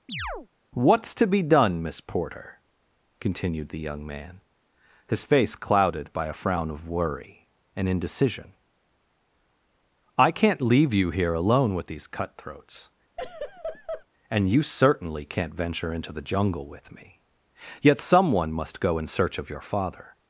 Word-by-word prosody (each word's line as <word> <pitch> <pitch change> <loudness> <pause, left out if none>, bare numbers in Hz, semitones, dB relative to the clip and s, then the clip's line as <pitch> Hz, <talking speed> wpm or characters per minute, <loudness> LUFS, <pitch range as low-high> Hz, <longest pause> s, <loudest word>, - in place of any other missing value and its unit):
"What's - - +4
to 235 - +4
be 195 0 +2
done, 125 - +4
Miss 80 - -7
Porter?" - - -8 0.6
continued 80 -5 -4
the 80 - -9
young 75 -1 -8
man, 75 +5 -13 0.7
his - - -1
face - - +3
clouded 90 -8 +1
by 80 - -4
a 75 - -7
frown 80 -1 -3
of 75 +2 -12
worry 85 -3 -5 0.3
and 95 -1 -2
indecision. 90 -2 -1 1.6
"I - - +7
can't 205 -2 +2
leave 130 +3 +4
you 95 -4 +2
here 85 -2 0
alone 105 +6 +2
with 85 - -6
these 75 -2 -10
cutthroats, - - -11 1.4
and 100 -3 +1
you 140 +10 +4
certainly 90 - +2
can't 80 -1 -5
venture 85 0 -4
into 80 -2 -8
the 75 - -9
jungle 95 -1 -2
with 70 - -19
me; - - -22 0.6
yet 145 0 +7
someone 130 - +4
must 80 0 -7
go 80 - +1
in 80 - -6
search - - 0
of - - -8
your - - -10
father. - - -6
85 Hz, 140 wpm, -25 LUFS, 80-110 Hz, 1.6 s, I